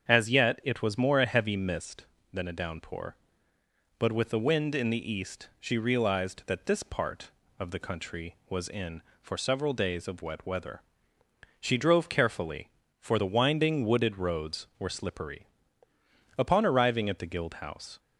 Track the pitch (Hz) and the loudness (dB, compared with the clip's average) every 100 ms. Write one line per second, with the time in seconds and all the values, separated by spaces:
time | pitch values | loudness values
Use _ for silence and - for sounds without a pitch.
0 | - 117 110 131 117 - 135 117 110 104 | 6 6 6 4 4 2 -4 -2 -2 2
1 | 127 143 123 123 107 101 95 80 - - | 2 4 4 2 2 -2 -2 -4 -6 -18
2 | - _ _ 95 90 85 85 80 - 50 | -20 _ _ -6 -6 -4 -6 -6 -10 -10
3 | 50 - _ _ _ _ _ _ _ _ | -10 -12 _ _ _ _ _ _ _ _
4 | 113 113 113 113 120 160 151 143 117 117 | 2 2 0 0 2 2 2 0 0 0
5 | - 101 90 - - _ - 117 117 123 | -2 -4 -6 -10 -20 _ -2 0 2 2
6 | 107 95 92 - - 95 - 208 - - | 2 2 -2 -6 -4 -4 0 -2 -2 -4
7 | 80 - - _ _ _ 90 90 - 85 | -4 -6 -16 _ _ _ -6 -6 -6 -8
8 | - 85 82 _ _ 92 87 104 87 80 | -8 -10 -10 _ _ -6 -6 -8 -8 -10
9 | _ _ - 95 - 135 147 120 95 87 | _ _ -8 -6 -2 -2 -2 0 -2 -2
10 | - 92 82 78 - 92 - - _ _ | -6 -8 -8 -8 -6 -6 -6 -14 _ _
11 | _ _ _ _ - _ - 127 151 170 | _ _ _ _ -20 _ -2 2 4 4
12 | 160 - 120 - 82 73 - _ _ _ | 4 2 2 0 -6 -8 -12 _ _ _
13 | - 110 98 110 131 156 156 156 110 120 | 0 0 2 4 4 4 2 2 2 4
14 | 117 98 90 82 80 - - _ 95 - | 2 0 -2 -2 -4 -10 -12 _ -8 -4
15 | 98 - 76 69 - _ _ _ _ _ | -8 -6 -10 -10 -16 _ _ _ _ _
16 | _ _ _ - 127 190 214 127 123 117 | _ _ _ -4 2 4 4 4 4 2
17 | 104 95 87 87 82 - 76 - - - | -2 -4 -4 -4 -6 -8 -12 -12 -16 -18
18 | _ | _